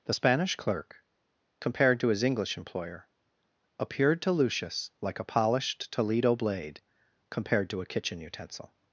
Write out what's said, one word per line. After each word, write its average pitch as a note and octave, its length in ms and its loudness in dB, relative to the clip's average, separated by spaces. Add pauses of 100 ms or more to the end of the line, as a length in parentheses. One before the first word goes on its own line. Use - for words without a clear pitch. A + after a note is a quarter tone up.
The A2+ 100 -2
Spanish C#3 420 2
clerk, - 500 -6 (540)
compared B2+ 400 4
to B2 80 2
his G#2+ 160 2
English A#2+ 340 0
employer, F2 520 -10 (720)
appeared C#3+ 420 2
to F#3+ 80 0
Lucius B2+ 680 0
like G2 180 -4
a G#2 60 -6
polished A#2 680 0
Toledo A#2 460 2
blade F#2+ 440 -4 (500)
compared G2+ 400 0
to F#2+ 100 -4
a F#2 60 -8
kitchen F#2+ 340 -4
utensil. - 520 -14 (200)